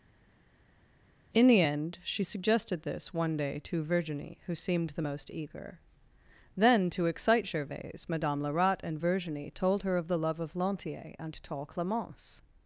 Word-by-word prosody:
In 235 +3 +8
the 230 -7 +9
end 155 +2 0
she 195 +1 -1
suggested 195 -3 +1
this - - -4
one 165 -1 0
day 145 0 -3
to 165 -2 -3
Virginie 165 -1 -3
who 175 - -3
seemed 170 -1 +3
the 160 +2 -5
most 145 -2 -5
eager. 155 -2 -10 0.8
Then, 215 -4 +6
to 175 -2 0
excite 220 +6 +3
Gervaise, 155 -6 -5
Madame 150 -3 -1
Lerat 175 +6 +2
and 155 -2 -5
Virginie 165 -3 -2
told 195 +1 +1
her 185 -2 0
of 170 -2 -2
the 180 -1 +1
love 160 0 -2
of 165 0 -6
Lantier 180 -4 -4
and 160 -1 -10
tall 145 -2 -7
Clemence. 185 +8 -5
170 Hz, 155 wpm, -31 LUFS, 155-185 Hz, 0.8 s, the